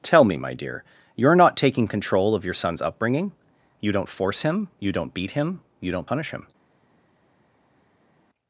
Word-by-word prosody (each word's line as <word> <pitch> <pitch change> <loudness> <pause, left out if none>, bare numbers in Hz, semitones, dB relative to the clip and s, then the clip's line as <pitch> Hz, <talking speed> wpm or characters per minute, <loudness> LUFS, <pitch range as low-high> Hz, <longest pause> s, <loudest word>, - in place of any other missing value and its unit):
Tell - - +8
me, - - +2
my 65 - -7
dear: - - -9 0.3
you're 140 +9 +6
not 175 -2 +8
taking 130 -5 +3
control 105 0 +1
of 110 - -1
your 90 -2 -4
son's - - -1
upbringing? 140 - -2 0.5
You 105 - -1
don't 100 -2 -2
force 95 +1 -2
him? 185 +6 -1
You 100 -1 -2
don't 85 -3 -5
beat 95 +1 -5
him? 160 +5 -3 0.2
You 90 - -5
don't 90 -2 -6
punish - - -4
him?" - - -12
110 Hz, 170 wpm, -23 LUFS, 95-155 Hz, 0.5 s, Tell